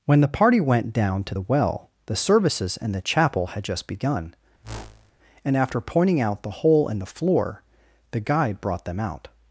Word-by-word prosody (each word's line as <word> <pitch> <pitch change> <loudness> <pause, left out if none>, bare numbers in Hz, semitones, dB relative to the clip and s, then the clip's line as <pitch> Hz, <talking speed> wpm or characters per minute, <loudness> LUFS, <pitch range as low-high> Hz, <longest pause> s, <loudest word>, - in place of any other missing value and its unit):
When 145 0 +6
the 145 - +5
party 225 - +5
went 120 - +1
down 100 -4 0
to 100 - -8
the 95 - -4
well 95 - -1 0.2
the 110 - -4
services 160 - +2
in 110 -3 -4
the 95 - -4
chapel 135 - +2
had 100 +3 -9
just 90 -8 -5
begun, 100 - -4 1.1
and 135 -1 +1
after 130 -2 0
pointing 170 +3 +2
out 105 -3 -2
the 105 -2 -10
hole 155 -2 +5
in 105 -2 -4
the 95 - -9
floor, 170 - -1 0.5
the 115 - -3
guide 140 -4 0
brought 85 - -5
them 90 +4 -7
out. 110 -7 -7
115 Hz, 190 wpm, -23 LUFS, 100-150 Hz, 1.1 s, When